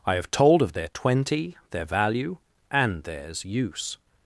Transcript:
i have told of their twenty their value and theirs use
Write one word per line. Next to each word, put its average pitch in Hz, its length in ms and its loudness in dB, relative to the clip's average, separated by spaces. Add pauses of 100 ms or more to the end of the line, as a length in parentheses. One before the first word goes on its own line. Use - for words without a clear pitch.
i 92 100 0
have 90 160 -4
told 156 300 6
of 92 120 0
their 85 160 -6
twenty 151 640 -2 (160)
their 82 140 -4
value 110 520 0 (340)
and 113 320 0
theirs 78 420 -10
use 107 520 -4 (280)